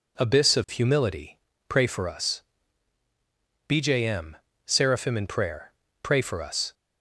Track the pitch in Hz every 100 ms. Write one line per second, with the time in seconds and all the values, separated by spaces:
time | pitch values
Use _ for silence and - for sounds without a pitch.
0 | _ - 120 135 - 131 104 - 120 147
1 | 113 80 78 _ _ _ _ 139 127 -
2 | 90 80 - - _ _ _ _ _ _
3 | _ _ _ _ _ _ _ 156 143 127
4 | 113 98 80 78 _ _ - - 135 123
5 | 139 113 101 - 92 76 - _ _ _
6 | - 143 - 87 76 - - _ _ _